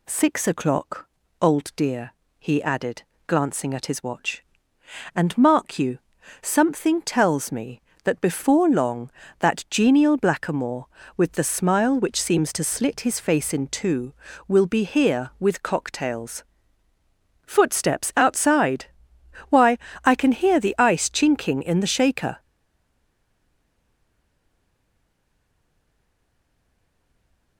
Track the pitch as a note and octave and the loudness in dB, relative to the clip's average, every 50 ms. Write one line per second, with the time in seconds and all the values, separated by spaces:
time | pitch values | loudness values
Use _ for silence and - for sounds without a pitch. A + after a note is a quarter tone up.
0 | _ - - - - D4+ _ - - G#3 - - - D#3+ C3+ - - _ - - | _ -10 -2 -2 -2 0 _ -2 -4 -4 -4 0 0 0 0 0 -4 _ -16 -16
1 | - _ _ _ _ _ _ _ - D#3+ D3+ D3 C#3+ - _ - D#3 C3+ B2+ A#2+ | -16 _ _ _ _ _ _ _ 2 2 2 2 -2 -8 _ -4 -4 -4 -4 -6
2 | A#2 B2 _ _ _ _ _ _ _ - D3 C#3+ - - C3+ B2+ - B2 A#2 - | -12 -14 _ _ _ _ _ _ _ -2 -2 -2 0 -2 -4 -4 -4 -8 -10 -10
3 | _ _ _ _ _ - F3 D3+ C#3+ C#3 - - - C#3 C3+ B2+ - - C#3 - | _ _ _ _ _ -2 0 0 0 -2 -4 -6 -6 -6 -6 -6 -6 -6 -6 -6
4 | - B2 A#2+ - - - - - _ _ _ _ _ _ _ _ _ - - - | -6 -10 -10 -8 -8 -10 -10 -10 _ _ _ _ _ _ _ _ _ -20 -18 -18
5 | - - _ F#3 E3+ F3 - A#3 B3+ D#4 D#4 C#4+ - - - - C#3+ B2+ B2 - | -18 -6 _ 0 0 0 2 4 4 6 4 4 0 -4 -4 -4 -4 -4 -4 -8
6 | _ _ _ _ _ - - - - - - D4 D#4 E4 - - - D#4+ D#4+ E4+ | _ _ _ _ _ -20 -20 -14 -10 -2 2 2 2 2 0 -2 -2 0 0 0
7 | - - - B3 A3 F3+ D3+ C#3 - - C3+ A#2 A2+ B2+ A#2+ _ _ _ _ _ | -4 -4 0 2 2 2 2 0 -2 -6 -8 -8 -8 -10 -14 _ _ _ _ _
8 | _ G3 - _ - F#3 - - - C4+ C#4 D#4 F4+ E4+ C4 E3 B2+ A#2+ A#2+ A#2+ | _ -4 -2 _ -2 -2 -2 -2 2 2 4 4 4 4 2 2 2 0 -4 -6
9 | A#2+ A#2+ _ - - - - _ - E3+ - - - _ - - G#3+ B3 C4+ C#4+ | -10 -12 _ -20 -20 -20 -8 _ 0 0 0 0 -10 _ 0 2 4 6 6 6
10 | D4 D4+ D4+ C#4 - F#3 D3 - - - D3+ C#3 B2+ A#2+ B2 B2+ B2+ _ _ - | 4 4 2 2 2 0 0 -2 -4 -6 -4 -4 -4 -4 -6 -8 -12 _ _ -20
11 | - - _ - F3+ E3+ - - E3+ - - - F#3+ F3+ F#3 G3 G#3+ B3+ C#4 C4 | -20 -12 _ -2 -2 0 0 -4 -4 -2 -2 -2 0 2 2 2 2 2 0 0
12 | G#3 - - - - - F3+ D#3+ D#3 - - - E3 - - - A#3 C#4+ - - | -2 -2 -4 -6 -2 0 0 0 0 -2 -4 -6 -6 -6 -4 -2 -4 -4 -4 -4
13 | - B3 - - - - E3 D3+ - - - C#3+ C3+ C#3 - - - G3 D3+ B2 | -6 -4 -4 -4 -2 0 0 0 0 -2 -4 -4 -4 -6 -8 -4 -2 -2 -2 -2
14 | B2 C3 _ _ - - - - - - F#3+ G3 G3 F3+ - A3 G#3 - - D4 | -4 -10 _ _ -20 -20 -20 -20 -6 2 4 4 4 4 0 -2 -2 0 0 2
15 | C#4+ G#3+ C3+ A#2+ B2+ B2+ _ _ F#3 G3+ F#3 - - - F#3+ - _ - - - | 2 2 0 -2 -6 -8 _ _ -2 -2 -2 -2 -6 -4 -4 -4 _ -8 -10 -6
16 | C#3+ B2+ A#2 A#2 A#2 A#2 - - - _ _ _ _ _ _ _ _ _ _ _ | -6 -6 -4 -6 -10 -12 -14 -16 -16 _ _ _ _ _ _ _ _ _ _ _
17 | _ _ _ _ _ _ _ _ _ - - - F#4+ - - - - E3+ C3+ - | _ _ _ _ _ _ _ _ _ -2 2 2 2 2 0 -2 -2 -2 -2 -2
18 | - - - C4+ B3+ B3 - - - D4 D4+ D4+ G#3 C3 C3 - - - _ _ | -6 -4 0 2 2 2 0 0 0 2 2 2 2 0 -2 -6 -8 -16 _ _
19 | - _ _ _ _ - - - - _ - C4+ B3 A#3 A#3+ - - - - - | -20 _ _ _ _ -20 -20 -20 -4 _ 4 6 6 6 4 0 -6 -20 -20 0
20 | - C4 B3+ - - C4+ A#3 - - G4 F#4+ B3+ G3+ G3 - - B3 A#3 F3+ D#3+ | 2 2 4 4 4 2 2 2 2 2 2 2 2 0 0 2 2 2 2 0
21 | - - - - D4 D4+ D4 - - - C3+ C3+ - - E3+ F3+ G#3 - - - | -2 -4 -2 0 2 2 2 0 0 -4 -4 -4 -2 0 0 0 0 0 0 2
22 | B3+ C#4 - - E3+ B2+ - - _ _ _ _ _ _ _ _ _ _ _ _ | 0 0 0 -2 -6 -8 -8 -10 _ _ _ _ _ _ _ _ _ _ _ _
23 | _ _ _ _ _ _ _ _ _ _ _ _ _ _ _ _ _ _ _ _ | _ _ _ _ _ _ _ _ _ _ _ _ _ _ _ _ _ _ _ _
24 | _ _ _ _ _ _ _ _ _ _ _ _ _ _ _ _ _ _ _ _ | _ _ _ _ _ _ _ _ _ _ _ _ _ _ _ _ _ _ _ _
25 | _ _ _ _ _ _ _ _ _ _ _ _ _ _ _ _ _ _ _ _ | _ _ _ _ _ _ _ _ _ _ _ _ _ _ _ _ _ _ _ _
26 | _ _ _ _ _ _ _ _ _ _ _ _ _ _ _ _ _ _ _ _ | _ _ _ _ _ _ _ _ _ _ _ _ _ _ _ _ _ _ _ _
27 | _ _ _ _ _ _ _ _ _ _ _ | _ _ _ _ _ _ _ _ _ _ _